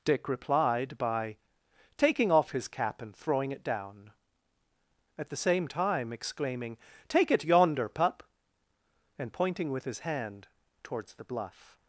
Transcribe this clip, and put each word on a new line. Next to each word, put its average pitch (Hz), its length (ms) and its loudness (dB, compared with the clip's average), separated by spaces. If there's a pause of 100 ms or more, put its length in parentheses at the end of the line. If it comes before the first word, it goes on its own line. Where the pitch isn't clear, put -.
Dick 143 260 0
replied 131 720 0
by 113 380 -2 (600)
taking 262 340 2
off 156 200 6
his 127 160 -4
cap 117 340 -4
and 110 140 -12
throwing 139 360 -2
it 135 120 -10
down, 104 480 -8 (1080)
at 147 120 -6
the 143 60 -10
same 180 320 2
time 151 460 -2
exclaiming, 120 640 -6 (320)
"Take 359 200 4
it 269 140 2
yonder, 156 460 4
pup," - 340 -2 (960)
and 123 160 -8
pointing 175 360 -2
with 131 140 -4
his 123 160 -8
hand 110 480 -6 (360)
towards 113 320 -8
the 113 100 -16
bluff. 110 500 -10 (120)